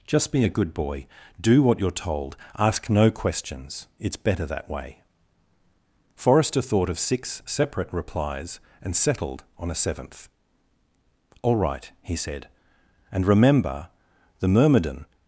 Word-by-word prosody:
"Just 150 0 +1
be 135 -5 +3
a 115 - +3
good 100 -7 -2
boy. 70 -4 -6 0.3
Do 120 +6 +6
what 120 -4 +4
you're 95 0 -3
told. 75 -4 -5 0.2
Ask 110 +2 +1
no 110 +1 +6
questions. 65 -8 -6
It's - - -5
better - - -1
that - - -8
way." - - -10 1.1
Forrester 135 +1 +4
thought 105 -8 0
of 85 -2 -4
six 125 +5 -2
separate - - -2
replies 75 +3 -6 0.2
and - - -6
settled 65 -1 0
on 85 0 -6
a - - -7
seventh. 80 - -5 1.1
"All 120 0 +2
right," 80 -10 -3
he 85 - -6
said. 70 -5 -7 0.6
"And 95 -1 -1
remember," 105 - +4 0.5
the 95 - -1
Myrmidon 100 - +4
95 Hz, 135 wpm, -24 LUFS, 75-120 Hz, 1.1 s, Do